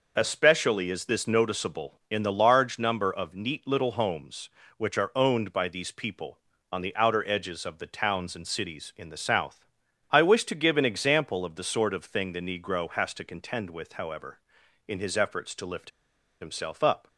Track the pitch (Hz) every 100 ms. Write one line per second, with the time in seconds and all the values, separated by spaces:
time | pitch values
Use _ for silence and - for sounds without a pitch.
0 | _ - 110 - 151 160 127 104 90 92
1 | - 107 - 113 113 - 95 80 71 _
2 | _ 107 101 101 110 131 127 - 113 113
3 | 98 92 85 92 110 151 - 135 127 107
4 | 104 80 69 - - _ - _ 107 -
5 | 101 131 135 120 98 95 90 90 87 -
6 | 113 - 73 - _ _ _ 92 92 107
7 | 113 110 101 104 92 85 90 80 - -
8 | 107 95 90 90 85 - 92 78 - -
9 | 82 82 - 107 73 - _ _ _ _
10 | _ 147 170 233 - 170 160 147 131 98
11 | 139 156 147 92 90 82 90 113 107 95
12 | - 104 95 87 90 90 90 90 85 -
13 | 95 - 87 85 - 120 90 82 78 -
14 | 85 76 67 - _ _ _ _ - 95
15 | 98 98 101 - - - 92 85 - _
16 | _ _ _ _ 80 - 80 - 151 -
17 | _